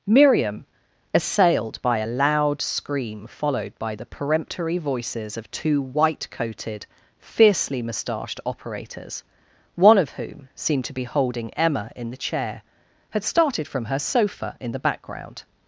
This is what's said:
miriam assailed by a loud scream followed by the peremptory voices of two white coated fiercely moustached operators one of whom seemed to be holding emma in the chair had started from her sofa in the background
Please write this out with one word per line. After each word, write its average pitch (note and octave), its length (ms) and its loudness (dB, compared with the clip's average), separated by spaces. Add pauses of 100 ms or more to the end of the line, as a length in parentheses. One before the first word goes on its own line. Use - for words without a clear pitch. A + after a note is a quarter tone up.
miriam G3 580 6 (480)
assailed E3 720 2
by A#2+ 160 2
a A2 80 -2
loud D3 560 0
scream A2+ 640 -6
followed A#2+ 500 -4
by A2 200 -6
the - 80 -10
peremptory D#3+ 720 -4
voices B2 600 -4
of A2+ 140 -10
two D3 300 0
white C#3+ 500 0
coated A2+ 560 -6 (320)
fiercely G3 640 4
moustached A2+ 640 -6
operators - 760 -8 (520)
one G#3 220 8
of D#3+ 140 0
whom A#2 440 -10
seemed C#3 300 -2
to - 80 -10
be C3 100 -6
holding B2 520 -2
emma C#3+ 420 0
in A#2 140 -6
the B2+ 60 -10
chair B2 460 -6 (480)
had G#3 140 -2
started D4 420 0
from A#2+ 180 -4
her C3 140 -2
sofa G3+ 640 0
in A#2+ 100 -4
the B2+ 80 -6
background - 640 -6 (240)